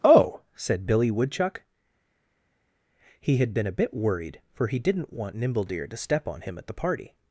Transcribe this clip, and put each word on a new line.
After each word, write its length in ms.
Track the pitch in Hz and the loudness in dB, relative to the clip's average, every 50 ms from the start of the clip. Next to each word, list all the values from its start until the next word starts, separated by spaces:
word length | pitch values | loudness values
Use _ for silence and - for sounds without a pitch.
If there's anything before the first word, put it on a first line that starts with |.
| - | 10
"Oh!" 380 | - 311 156 - - - - _ _ _ | 10 8 8 8 4 -4 -14 _ _ _
said 320 | - - - 110 92 95 | -10 -2 -2 -2 -2 2
Billy 240 | 101 110 113 120 117 | 2 2 2 4 2
Woodchuck. 500 | 104 110 127 135 - - 180 190 _ - _ _ _ _ _ _ _ _ _ _ _ _ _ _ _ _ _ _ _ _ _ _ _ _ _ _ _ _ _ - _ _ | 2 0 -2 -2 0 -2 -2 -2 _ -10 _ _ _ _ _ _ _ _ _ _ _ _ _ _ _ _ _ _ _ _ _ _ _ _ _ _ _ _ _ -20 _ _
He 160 | - - 139 | -2 0 2
had 160 | 123 131 117 101 | 2 0 0 -2
been 140 | 113 104 | -2 -2
a 40 | 98 | -2
bit 220 | 92 - 220 - - | 0 -2 -2 -2 -2
worried, 480 | 107 110 110 95 87 82 80 - - _ _ _ | -2 -2 0 -2 -2 -6 -10 -12 -16 _ _ _
for 140 | - 127 | -4 -2
he 120 | 101 123 123 | -2 -2 0
didn't 340 | 120 180 196 185 151 - - | 0 0 0 0 -4 -8 -8
want 220 | - 107 101 - | -10 -10 -8 -6
Nimble 300 | 110 120 127 120 113 98 | -4 -4 -2 0 -2 -2
Deer 240 | 90 92 85 71 | -2 -4 -6 -6
to 100 | - 110 | -8 -10
step 300 | - - - 151 143 _ | -14 -4 -2 -2 -2 _
on 140 | - 76 82 | -6 -10 -8
him 160 | - 95 90 | -10 -12 -12
at 100 | 87 - | -12 -12
the 60 | - - | -12 -10
party. 400 | - - 180 170 - - - _ _ _ _ | -6 -4 -4 -4 -4 -8 -18 _ _ _ _